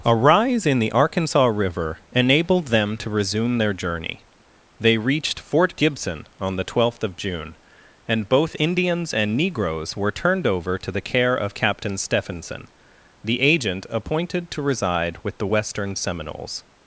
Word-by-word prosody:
A 115 Hz, -, +5 dB
rise 215 Hz, -, +5 dB
in 135 Hz, -4 st, +3 dB
the 110 Hz, -1 st, +1 dB
Arkansas 150 Hz, +2 st, +3 dB
River 90 Hz, -8 st, -1 dB
enabled 150 Hz, +6 st, +4 dB
them 110 Hz, -1 st, +2 dB
to 115 Hz, -, -7 dB
resume 105 Hz, +3 st, 0 dB
their 105 Hz, -1 st, +2 dB
journey. 85 Hz, -3 st, -6 dB, 0.5 s
They 115 Hz, 0 st, +5 dB
reached 135 Hz, +7 st, 0 dB
Fort 170 Hz, +4 st, +1 dB
Gibson 150 Hz, -3 st, -1 dB
on 95 Hz, 0 st, -3 dB
the 95 Hz, -, -2 dB
twelfth 120 Hz, +2 st, 0 dB
of 100 Hz, -5 st, -3 dB
June, 80 Hz, -5 st, -7 dB, 0.5 s
and 110 Hz, -2 st, 0 dB
both 140 Hz, +8 st, +2 dB
Indians 175 Hz, +1 st, 0 dB
and 105 Hz, 0 st, +1 dB
negroes 110 Hz, -, -2 dB
were 105 Hz, +1 st, -1 dB
turned 180 Hz, +7 st, +1 dB
over 90 Hz, 0 st, -1 dB
to 95 Hz, -, -8 dB
the 100 Hz, -, -3 dB
care 125 Hz, +2 st, +2 dB
of 100 Hz, -4 st, -4 dB
Captain 100 Hz, -1 st, -1 dB
Stephenson, 95 Hz, -2 st, -4 dB, 0.6 s
the 120 Hz, +3 st, 0 dB
agent 130 Hz, -, +3 dB
appointed 170 Hz, +9 st, -3 dB
to 150 Hz, -, -5 dB
reside 90 Hz, -, -1 dB
with 105 Hz, -1 st, -7 dB
the 105 Hz, -, -3 dB
Western 105 Hz, -1 st, -2 dB
Seminoles. 85 Hz, -4 st, -6 dB
110 Hz, 155 wpm, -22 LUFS, 95-145 Hz, 0.6 s, A